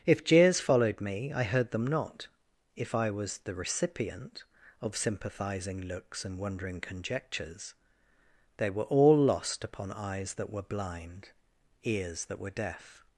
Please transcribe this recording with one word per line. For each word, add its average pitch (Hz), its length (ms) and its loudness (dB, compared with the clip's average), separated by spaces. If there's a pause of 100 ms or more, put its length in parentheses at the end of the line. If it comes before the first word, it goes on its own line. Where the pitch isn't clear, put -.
If 156 180 4
jeers 175 360 8
followed 120 400 4
me, 101 320 -6
I 127 120 -2
heard 117 280 0
them 113 140 -2
not; 139 420 -4 (480)
if - 200 -6
I 113 160 0
was 101 280 -6
the 101 140 -10
recipient 92 880 -6 (380)
of 113 160 -6
sympathizing 98 840 -4
looks 90 440 -10
and 92 140 -8
wondering 95 420 -6
conjectures, - 960 -10 (840)
they 107 100 0
were 101 160 -2
all 147 320 8
lost 123 480 2
upon 101 260 -8
eyes 98 440 -6
that 107 160 -6
were 101 120 -6
blind 90 680 -8 (520)
ears 92 440 -2
that 98 120 -8
were 98 120 -8
deaf. - 540 -8 (120)